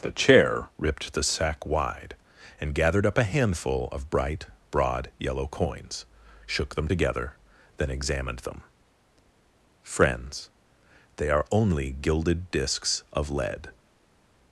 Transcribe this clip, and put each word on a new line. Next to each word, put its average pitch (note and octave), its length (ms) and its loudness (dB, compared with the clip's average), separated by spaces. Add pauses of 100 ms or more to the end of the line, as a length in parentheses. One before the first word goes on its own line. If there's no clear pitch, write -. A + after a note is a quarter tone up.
The - 100 -4
Chair B1 580 6 (100)
ripped - 340 -2
the D2+ 80 0
sack D2+ 420 -2
wide, D2 520 -4 (440)
and D2+ 140 -4
gathered E2 320 2
up G#2 140 2
a A2+ 100 2
handful E2 640 0
of C2+ 180 -8
bright, C#2+ 380 -2 (240)
broad, B1+ 480 0
yellow C2+ 260 -2
coins, - 640 -6 (400)
shook - 260 -2
them D2+ 140 -2
together, C2+ 520 0 (420)
then C#2+ 120 0
examined C2+ 500 -4
them. - 220 -10 (1200)
"Friends, C2 680 0 (680)
they D2 140 -2
are D2 200 2
only F2+ 400 2
gilded D#2+ 600 0
disks - 500 -2 (100)
of D2 160 -2
lead!" B1+ 440 -4 (800)